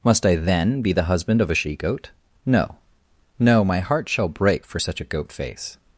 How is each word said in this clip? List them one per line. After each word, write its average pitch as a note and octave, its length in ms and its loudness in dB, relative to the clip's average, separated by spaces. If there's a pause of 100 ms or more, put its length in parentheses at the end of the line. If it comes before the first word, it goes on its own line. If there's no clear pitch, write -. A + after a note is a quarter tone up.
Must A2+ 220 2
I F2+ 100 4
then F2+ 460 0
be G2+ 120 0
the E2+ 100 2
husband F2+ 380 0
of F2 80 0
a E2 60 0
she D2+ 240 -4
goat? - 340 -6 (360)
No, A#2+ 300 0 (600)
no, A#2 260 4
my F#2 160 0
heart C#3+ 280 -4
shall F#2+ 200 -2
break G2 380 0
for - 160 -8
such - 220 -6
a - 40 -8
goat D2+ 280 -6
face!" - 460 -12 (200)